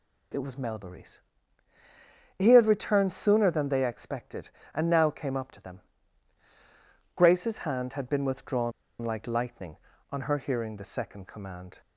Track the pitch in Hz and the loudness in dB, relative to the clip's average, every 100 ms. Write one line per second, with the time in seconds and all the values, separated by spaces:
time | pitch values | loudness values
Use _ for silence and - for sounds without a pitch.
0 | _ _ _ 139 135 127 123 107 92 85 | _ _ _ -6 -6 -6 -6 -6 -10 -12
1 | - - _ _ _ _ _ _ - - | -12 -14 _ _ _ _ _ _ -20 -20
2 | - - _ _ 196 247 214 208 - 202 | -20 -20 _ _ 8 8 8 2 2 2
3 | 196 - - 214 202 156 143 135 127 - | 2 0 2 4 4 0 0 0 0 -4
4 | - 131 _ 107 - _ - - 170 165 | -8 -8 _ -12 -12 _ -10 -4 2 4
5 | 156 - 143 135 131 - 92 92 _ _ | 2 0 -6 -4 -6 -14 -16 -16 _ _
6 | _ _ _ _ _ - - - _ _ | _ _ _ _ _ -20 -20 -20 _ _
7 | _ - 175 180 226 214 160 127 127 - | _ 4 6 6 0 -4 -4 -4 -4 -6
8 | 127 143 139 131 - 127 120 - _ - | -4 -2 -2 -4 -4 -2 -2 -6 _ -8
9 | 117 110 120 117 123 _ 87 80 _ _ | -6 -4 -2 -4 -4 _ -14 -14 _ _
10 | _ 139 123 147 - 123 113 104 98 - | _ -8 -2 -4 0 -2 -4 -8 -8 -6
11 | 110 101 90 110 98 90 90 - _ | -6 -10 -14 -12 -10 -10 -12 -18 _